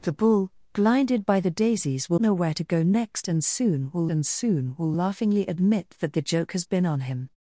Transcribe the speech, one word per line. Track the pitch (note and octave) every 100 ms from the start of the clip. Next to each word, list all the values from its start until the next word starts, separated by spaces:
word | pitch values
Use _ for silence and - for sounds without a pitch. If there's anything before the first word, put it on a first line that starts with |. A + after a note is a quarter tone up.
The | -
bull, | D3 A3 G#3+ F#3+ - -
blinded | - G#3 B3+ B3+ B3 G3
by | G3
the | F3+
daisies, | E3 A3+ A3 D3 C3 -
will | E3+
know | A3
where | F#3 E3+
to | D#3
go | E3 E3
next | E3 A3 A3+ - -
and | E3
soon | - - A#3+ C#3+ C3+
will | F3 E3
and | D#3 D3
soon | - A#3+ D#3+ B2+ C3+
will | E3
laughingly | D#3+ F#3 G3 G#3+ G3+ F#3+
admit | E3+ F#3+ G#3+ - -
that | D#3+
the | D#3+
joke | C#3+ E3 E3
has | F#3
been | - F#3
on | F3+ C#3+
him. | C3 B2+ C3 _